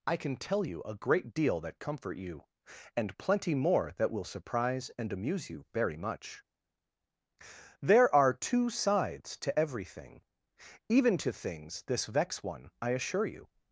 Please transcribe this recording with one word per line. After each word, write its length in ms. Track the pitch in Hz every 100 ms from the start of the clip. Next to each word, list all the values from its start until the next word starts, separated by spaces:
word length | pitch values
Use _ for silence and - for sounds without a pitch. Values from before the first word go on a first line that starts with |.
| -
I 100 | 170
can 180 | 147
tell 300 | 127 - 202
you 180 | 156 80
a 120 | -
great 380 | 107 120 180 123
deal 260 | 156 147 85
that 200 | 80 -
comfort 380 | - 147 95 90
you, 280 | 92 76 _ _ - - -
and 220 | - 107 -
plenty 380 | - 202 180
more 380 | 143 147 160 80 -
that 140 | 110
will 120 | 104
surprise 680 | 87 - - 120 123 131 - -
and 140 | 110
amuse 380 | 92 113 185 -
you 160 | 78 69
very 240 | 110 107 78
much. 460 | 101 87 - - _ _ _ _ _ _ _ _ _ _ - - - _
There 320 | 135 220 247
are 200 | 143 135
two 360 | - - 247 240
sides 680 | - 202 202 110 71 - -
to 200 | 139 151
everything, 640 | 156 123 90 - 65 - _ _ _ _ - - _
even 300 | 240 247 185
to 160 | 127
things 500 | - 101 80 78 - -
this 180 | 123
vex 380 | - 123 175 -
one, 260 | 98 71 67 _
I 100 | 120
assure 340 | 127 - 185
you! 240 | 208 - - _ _